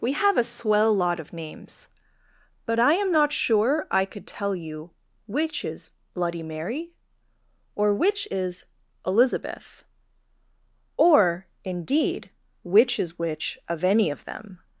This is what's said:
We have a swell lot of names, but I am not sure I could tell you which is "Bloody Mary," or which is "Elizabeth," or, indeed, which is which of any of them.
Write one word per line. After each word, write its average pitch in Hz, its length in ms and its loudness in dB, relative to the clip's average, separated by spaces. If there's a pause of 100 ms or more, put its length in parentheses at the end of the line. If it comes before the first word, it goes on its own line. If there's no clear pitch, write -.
We 247 120 0
have 403 220 2
a 247 80 2
swell 214 520 2
lot 175 240 0
of 156 120 -12
names, - 580 -8 (760)
but 226 140 0
I 269 160 4
am 392 160 0
not 302 200 2
sure 247 600 0
I 190 120 2
could 190 220 -8
tell 202 300 -4
you 160 340 -8 (380)
which 311 360 -4
is 160 280 -8 (240)
"Bloody 170 260 -2
Mary," 180 520 -6 (840)
or 208 180 2
which 339 380 0
is 185 340 -2 (400)
"Elizabeth," 208 760 0 (1120)
or, 196 480 4 (180)
indeed, 180 680 -2 (320)
which 202 360 4
is 175 200 -4
which 160 400 -4 (100)
of 160 140 -2
any 196 260 4
of 143 160 -8
them. - 360 -12 (200)